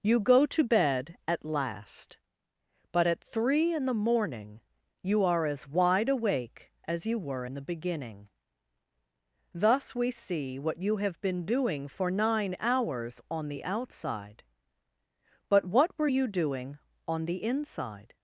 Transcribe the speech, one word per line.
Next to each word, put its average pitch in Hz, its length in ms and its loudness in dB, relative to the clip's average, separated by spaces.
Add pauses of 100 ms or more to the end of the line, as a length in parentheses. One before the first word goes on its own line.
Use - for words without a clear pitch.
You 226 160 4
go 254 280 6
to - 160 0
bed 156 520 2 (120)
at 170 180 -2
last; 131 720 -6 (760)
but 170 140 2
at 170 180 0
three 294 480 2
in 302 140 0
the 262 80 0
morning 196 680 -2 (420)
you 202 200 2
are 175 220 2
as 147 220 -2
wide 180 420 2
awake 202 640 -2 (160)
as 170 180 -4
you 226 140 -2
were 135 260 -4
in 127 120 -6
the 139 60 -6
beginning. 143 680 -6 (1200)
Thus 214 440 2
we 240 140 0
see 139 460 -4
what 156 240 -2
you 202 160 0
have 196 240 -4
been 180 240 -2
doing 180 440 -2
for 180 200 -2
nine 208 520 0
hours 170 580 -2 (100)
on 156 200 -4
the 143 160 -6
outside. 131 800 -6 (1040)
But 202 160 4
what 226 340 4
were 302 80 2
you 262 220 2
doing 143 500 -2 (300)
on 160 180 -2
the 170 180 -4
inside? 156 720 -4 (100)